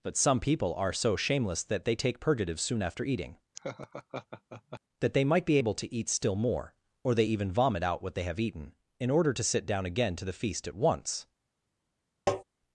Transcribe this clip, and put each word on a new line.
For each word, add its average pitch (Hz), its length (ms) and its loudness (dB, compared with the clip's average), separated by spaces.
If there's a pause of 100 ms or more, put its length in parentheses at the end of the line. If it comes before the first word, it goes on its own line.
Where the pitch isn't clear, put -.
But 92 140 -4
some 135 220 4
people 104 340 2
are 92 200 0
so 107 220 2
shameless 110 460 0
that 98 240 -4
they 120 100 2
take 123 240 -2
purgatives 101 440 0
soon 117 180 0
after 92 220 -4
eating, 90 340 -4 (1600)
that 127 120 0
they 135 140 2
might 170 180 2
be 151 140 4
able 110 180 4
to - 180 -8
eat 113 160 -4
still 101 280 0
more 104 400 -2 (280)
or 123 120 2
they 110 100 6
even 104 260 0
vomit 98 340 2
out 87 180 0
what 92 140 -6
they 90 80 -2
have 87 140 -4
eaten 82 360 -4 (260)
in 123 100 0
order 151 220 4
to 113 120 -2
sit - 220 0
down 98 200 0
again 92 300 0
to 98 100 -8
the 92 100 -6
feast - 320 -4
at 73 60 -10
once! 110 520 -2 (1500)